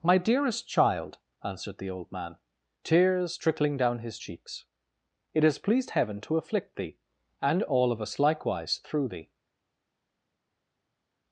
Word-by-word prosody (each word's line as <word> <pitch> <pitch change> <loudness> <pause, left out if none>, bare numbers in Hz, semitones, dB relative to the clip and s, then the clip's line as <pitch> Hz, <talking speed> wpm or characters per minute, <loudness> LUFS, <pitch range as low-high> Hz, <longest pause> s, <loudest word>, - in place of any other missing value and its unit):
','My 180 +2 +7
dearest 240 +6 +1
child,' - - +2 0.2
answered 100 0 -6
the 95 -1 -6
old 90 -1 -9
man, 85 -3 -7 0.5
tears 180 0 +4
trickling 150 -3 +1
down 120 -2 +2
his 115 -1 -8
cheeks, 85 -6 -10 0.7
'it 155 - +2
has 155 -2 +5
pleased 250 +5 +1
heaven 105 -1 0
to 155 +9 -1
afflict 160 - -3
thee, - - -6 0.4
and 160 +9 +2
all 125 - +3
of 115 -2 -3
us - - -6
likewise 150 +2 +1
through 145 -4 -2
thee. 80 - -11
145 Hz, 140 wpm, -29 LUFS, 105-175 Hz, 0.7 s, My